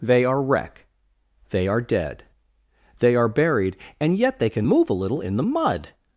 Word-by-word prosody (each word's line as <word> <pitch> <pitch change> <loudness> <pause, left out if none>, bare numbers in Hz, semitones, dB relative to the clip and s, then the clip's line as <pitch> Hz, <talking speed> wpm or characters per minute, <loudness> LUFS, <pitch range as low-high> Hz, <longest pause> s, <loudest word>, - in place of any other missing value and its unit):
They 125 +2 +4
are 130 +2 +1
wreck, 135 0 -2 0.6
they 95 0 -1
are 110 +4 +1
dead, 120 - -3 0.8
they 120 0 +4
are 120 -1 +4
buried 110 - +1 0.2
and 160 +5 +1
yet 260 +3 +1
they - - +2
can - - -2
move 335 0 +4
a - - 0
little 95 - -3
in 95 +3 -4
the - - 0
mud! 315 +8 -1
125 Hz, 185 wpm, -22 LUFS, 110-165 Hz, 0.8 s, They